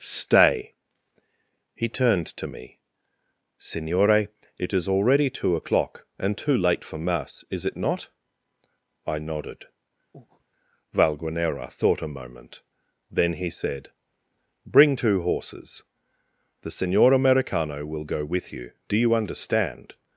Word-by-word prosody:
"Stay!" 440 -1 +4 1.0
He 115 - -1
turned 115 -8 +1
to - - -7
me: - - -13 0.8
"Signore, 100 +6 +2 0.3
it 90 - -5
is 95 0 0
already 130 +9 +3
two 95 -8 -1
o'clock 80 - -2
and 100 +2 -1
too 140 +4 +1
late 90 -3 +1
for - - -9
mass, 80 -3 -3
is - - -2
it - - -3
not?" - - -2 1.0
I 75 - -2
nodded. 75 -1 -8 1.2
Valguanera 80 -3 0
thought - - +1
a - - -4
moment, 60 -4 -13 0.5
then 85 -1 +1
he 90 +1 -4
said, 70 -3 -3 0.7
"Bring 145 -2 +7
two 105 -7 +1
horses; 90 - -4 0.8
the - - -7
Signor 95 +7 +4
Americano 130 - +2
will 75 0 -6
go 75 0 -3
with 90 +5 -4
you, - - -10 0.2
do 105 - -1
you 115 +1 +4
understand?" 110 -4 -2
90 Hz, 120 wpm, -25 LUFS, 80-115 Hz, 1.2 s, Bring